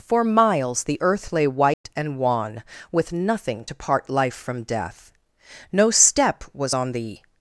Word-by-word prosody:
For 235 Hz, 0 st, +1 dB
miles, 215 Hz, -, +2 dB
the 150 Hz, -, -3 dB
earth 185 Hz, +3 st, -1 dB
lay 160 Hz, -3 st, +1 dB
white 140 Hz, +2 st, 0 dB
and 150 Hz, -2 st, -5 dB
wan, 115 Hz, -3 st, -2 dB, 0.3 s
with 170 Hz, 0 st, -2 dB
nothing 175 Hz, -, -4 dB
to -, -, -12 dB
part 135 Hz, -3 st, -2 dB
life 130 Hz, -2 st, 0 dB
from 125 Hz, -2 st, -9 dB
death. 115 Hz, -1 st, -8 dB, 0.6 s
No 210 Hz, +4 st, +4 dB
step 275 Hz, +4 st, +6 dB
was 135 Hz, -2 st, -3 dB
on 130 Hz, -1 st, -1 dB
the 115 Hz, -5 st, -9 dB
140 Hz, 160 wpm, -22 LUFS, 125-185 Hz, 0.6 s, step